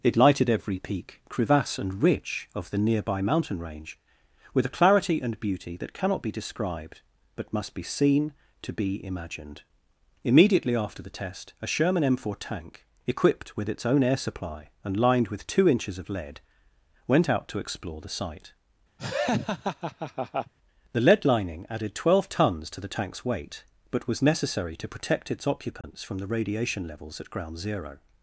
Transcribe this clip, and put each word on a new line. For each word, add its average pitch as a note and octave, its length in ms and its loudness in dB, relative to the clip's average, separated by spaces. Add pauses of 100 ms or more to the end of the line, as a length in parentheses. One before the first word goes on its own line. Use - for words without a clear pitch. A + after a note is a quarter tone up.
It A#2 140 4
lighted B2+ 320 8
every G2+ 300 0
peak, - 500 -8
crevasse C3+ 480 2
and G2 240 -4
ridge - 540 0
of F#2+ 160 -6
the G#2 60 -2
nearby G#2 440 0
mountain A2+ 380 0
range D#2 400 -12 (540)
with B2 120 2
a - 100 -6
clarity F3+ 460 4
and A#2+ 180 -6
beauty F#2 380 -4
that - 160 -8
cannot F#3+ 280 -2
be A2 100 -2
described F2 720 -8 (340)
but - 180 -8
must G#2+ 200 -6
be - 100 -8
seen C#3+ 500 2 (280)
to - 120 -8
be G2 300 -2
imagined..." D#2+ 600 -10 (600)
Immediately D3+ 520 6
after G#2+ 260 -4
the G2 140 -14
test - 380 -10 (100)
a A2 40 -6
Sherman E3+ 360 2
M C3 120 4
four G#2 200 -6
tank, - 500 -12 (220)
equipped - 500 2
with G#2 100 -2
its - 200 -4
own C3+ 160 6
air B2+ 140 2
supply, D2+ 520 -8 (140)
and G2 160 -2
lined B2 300 4
with - 180 -10
two G3 200 4
inches G#2+ 300 2
of F2+ 120 -12
lead D#2+ 320 -10 (680)
went D3+ 200 4
out A2 200 0
to - 120 -4
explore D#2+ 420 -10
the - 140 -12
site. - 380 -8 (2500)
The A#2+ 60 0
lead F3 240 6
lining G2 460 0
added A2 240 -6
twelve F#3 340 2
tons F2+ 440 0
to - 80 -12
the F#2+ 80 -8
tank's - 360 -6
weight, G2+ 400 -6 (280)
but - 160 -2
was A#2 160 0
necessary G#2+ 540 0
to - 100 -8
protect - 420 -4
its - 160 -4
occupants - 560 -6
from G2 160 -8
the G2 80 -6
radiation G#2+ 600 -4
levels D2+ 320 -12
at - 100 -12
ground E2 300 -8
zero. F2 400 -6 (240)